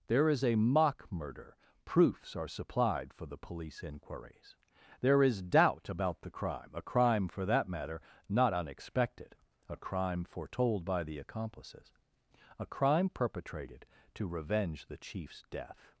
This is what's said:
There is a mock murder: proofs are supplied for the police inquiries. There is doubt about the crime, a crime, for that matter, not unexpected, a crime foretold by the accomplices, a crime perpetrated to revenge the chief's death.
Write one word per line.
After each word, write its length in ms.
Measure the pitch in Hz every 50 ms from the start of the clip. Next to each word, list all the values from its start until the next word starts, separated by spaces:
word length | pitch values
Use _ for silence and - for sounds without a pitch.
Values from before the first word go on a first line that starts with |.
| _
There 220 | - 110 135 156 156
is 140 | 151 127 131
a 120 | 120 117
mock 560 | 110 110 120 135 151 160 147 - - - -
murder: 440 | 95 85 80 71 65 - - - - _ _ _ _ _ _
proofs 500 | - - 180 175 131 - - - - -
are 120 | - 80
supplied 640 | 78 - - - - - 123 123 110 87 69 67 73 -
for 120 | - 85
the 120 | 73 73
police 460 | 71 - - 90 85 82 78 - - -
inquiries. 720 | 80 73 73 - - 76 64 57 - - _ _ - - _ _ _ _ _ - - - _
There 220 | - 131 139 139 139
is 180 | 135 117 98
doubt 480 | 92 90 - 151 175 139 69 76 _ -
about 320 | 95 85 95 90 87 _
the 100 | - 92
crime, 400 | - - 104 90 73 64 - - 69
a 80 | 82
crime, 460 | - - - 123 123 120 113 107 95
for 180 | 85 - - 95
that 220 | 92 113 135 98
matter, 340 | 95 87 78 73 73 80 80 - - - - _ -
not 240 | 98 117 127 110 92
unexpected, 840 | 87 85 73 65 - - - _ 127 123 - _ - - - - _ _ _ _ _ _
a 80 | - 85
crime 460 | - - - 98 92 95 92 87 90 85
foretold 600 | - - 92 78 - - - 127 120 110 98 85
by 180 | 95 92 87 82
the 140 | 76 76
accomplices, 760 | 71 69 - - 110 113 110 - - - - - - _ - _ _ _ _ _ _ _ _ _ _ - - - -
a 60 | 101
crime 440 | - - - 135 135 147 165 190 190
perpetrated 760 | _ - 123 117 - 92 - - - 78 69 64 62 65 - _ _ - _ _ _
to 120 | - 110
revenge 600 | 90 85 82 78 76 104 107 101 87 78 - -
the 100 | _ -
chief's 460 | - - - - 95 78 71 - - - _
death. 400 | - 73 62 - - _ - - _ _